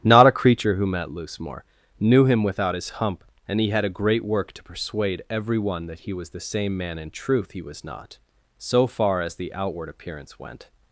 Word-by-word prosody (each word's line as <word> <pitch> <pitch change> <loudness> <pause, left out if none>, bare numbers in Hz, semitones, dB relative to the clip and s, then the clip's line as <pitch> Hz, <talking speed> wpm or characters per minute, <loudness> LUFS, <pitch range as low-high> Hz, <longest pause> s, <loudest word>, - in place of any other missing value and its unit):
Not 115 +3 +11
a - - +9
creature 120 -6 +3
who 100 +1 -1
met 90 -3 -4
Lusmore - - -11 0.4
knew 125 +6 +7
him 120 -5 +3
without 95 -2 -1
his 90 - -6
hump, - - -4 0.2
and 105 +2 -1
he 110 -2 +1
had 105 -1 +1
a 100 - -1
great 105 +5 0
work 105 -2 -2
to - - -17
persuade 100 -4 -4
every 110 +1 -2
one 90 -5 -4
that 80 0 -13
he 100 - -8
was 90 -2 -9
the - - -12
same 100 -3 -4
man 85 -2 -6
in 80 0 -11
truth 130 0 -2
he 95 - -10
was 75 -1 -14
not, - - -14 0.4
so 125 +1 +2
far 95 -5 0
as 85 - -6
the 90 - -8
outward 90 -3 -6
appearance - - -14
went. - - -16
100 Hz, 215 wpm, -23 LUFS, 90-110 Hz, 0.4 s, Not